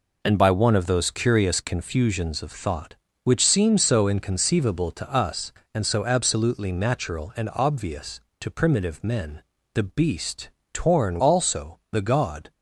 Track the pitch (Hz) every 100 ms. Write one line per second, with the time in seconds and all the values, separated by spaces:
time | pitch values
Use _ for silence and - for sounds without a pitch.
0 | _ _ - 98 95 92 117 104 87 90
1 | - - 123 117 95 - - 87 - 131
2 | 120 90 82 78 - - 104 82 - -
3 | _ _ 123 127 - 196 220 214 - 117
4 | 101 101 - 92 - 175 123 90 85 -
5 | - 135 98 - - _ _ 113 101 110
6 | 107 127 - 113 113 123 98 90 107 127
7 | - 80 76 - 110 - 139 143 95 73
8 | - - _ _ - - 165 123 87 76
9 | 104 117 78 73 _ _ _ - 101 -
10 | 160 92 - - - _ _ - 156 175
11 | 101 87 131 180 - 80 76 - _ 110
12 | 101 143 107 76 - _